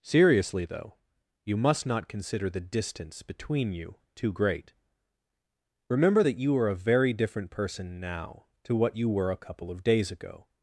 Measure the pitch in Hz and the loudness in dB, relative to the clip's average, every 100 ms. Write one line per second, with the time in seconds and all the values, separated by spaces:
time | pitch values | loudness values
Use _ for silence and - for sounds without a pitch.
0 | - 151 180 113 - 95 85 80 110 _ | 2 6 6 6 2 -4 -6 -10 -12 _
1 | _ _ _ _ - 104 135 160 127 113 | _ _ _ _ -4 2 2 2 -2 -4
2 | - 107 95 110 95 90 90 113 104 - | -4 -10 -6 -4 -4 -6 -4 -4 -4 -10
3 | 80 - - - - 151 117 85 82 - | -14 -14 -14 -14 -6 -4 -2 -4 -10 -16
4 | _ - 113 92 101 80 - _ _ _ | _ -4 -4 0 0 0 -10 _ _ _
5 | _ _ _ _ _ _ _ _ _ 123 | _ _ _ _ _ _ _ _ _ 2
6 | 175 208 160 123 135 135 110 95 98 123 | 4 6 4 2 0 2 2 0 2 4
7 | 131 110 110 110 95 - 98 - 90 90 | 4 2 -2 -2 -8 -6 -6 -6 -10 -8
8 | 90 87 80 - _ _ - 117 113 107 | -8 -8 -8 -14 _ _ -2 2 2 0
9 | 117 98 92 92 - - 87 92 113 113 | 0 2 0 -2 -8 -12 -10 -2 2 2
10 | 98 90 90 87 _ _ | 2 -6 -14 -16 _ _